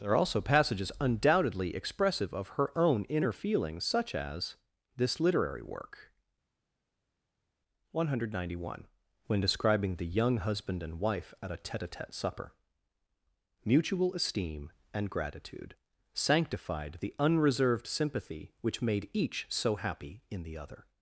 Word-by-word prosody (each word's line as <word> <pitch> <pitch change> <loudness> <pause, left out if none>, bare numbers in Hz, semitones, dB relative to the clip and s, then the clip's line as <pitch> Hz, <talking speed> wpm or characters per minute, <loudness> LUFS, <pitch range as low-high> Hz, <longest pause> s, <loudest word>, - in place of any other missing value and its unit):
There 100 - -5
are 110 - +6
also 180 - +2
passages 125 -10 +4
undoubtedly 120 - +3
expressive 195 - 0
of 100 0 -7
her 140 - +1
own 165 -10 +4
inner 155 +6 +1
feelings 90 - -1
such 235 0 +1
as 70 0 -4 0.4
this 125 +5 +1
LITERARY 175 +2 +2
WORK. - - -13 1.8
One 165 -1 0
hundred 115 -5 -1
ninety 85 -3 -5
one - - -10 0.4
when 105 -3 +1
describing 100 0 +3
the 85 - -5
young 115 +8 +2
husband 100 -5 -3
and 80 0 -8
wife 105 -3 -2
at - - -7
a - - -6
tete - - -7
a - - -5
tete - - -11
supper: - - -5 1.1
Mutual 180 - +3
esteem 85 - -2 0.2
and 105 -1 -2
gratitude - - -7 0.4
sanctified 85 - +1
the 100 - -5
unreserved 140 -6 +4
sympathy 125 - -3
which 115 +1 -2
made 105 -3 0
each - - -1
so - - +1
happy 90 - -7
in 95 -5 -7
the 80 0 -10
other. 75 -2 -14
110 Hz, 140 wpm, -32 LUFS, 90-150 Hz, 1.8 s, are